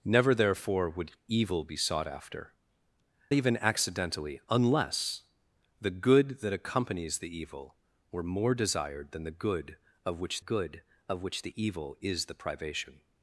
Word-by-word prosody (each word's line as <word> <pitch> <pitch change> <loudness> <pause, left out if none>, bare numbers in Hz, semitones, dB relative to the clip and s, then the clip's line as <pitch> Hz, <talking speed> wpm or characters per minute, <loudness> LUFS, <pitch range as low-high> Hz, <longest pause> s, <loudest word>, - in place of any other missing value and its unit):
Never 125 +5 +7
therefore 100 -5 +2
would 80 -1 -7 0.2
evil 115 -2 +1
be - - -11
sought - - +1
after, - - -11 0.8
even 130 -4 +4
accidentally, 90 -8 +1
unless 120 +6 +3 0.6
the 100 - +1
good 130 +7 +5
that 105 -2 -1
accompanies 90 - -1
the 85 - -9
evil 80 -2 -11 0.4
were 90 0 -5
more 100 +8 +2
desired 75 - -1
than 80 - -9
the 80 - -7
good 80 - -3 0.3
of 90 -2 -3
which 90 - -3
good - - -4 0.3
of 95 -2 -3
which 95 - -4
the - - -9
evil 110 -5 -4
is 90 -3 -1
the - - -11
privation. 75 -1 -6
95 Hz, 145 wpm, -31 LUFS, 85-115 Hz, 0.8 s, Never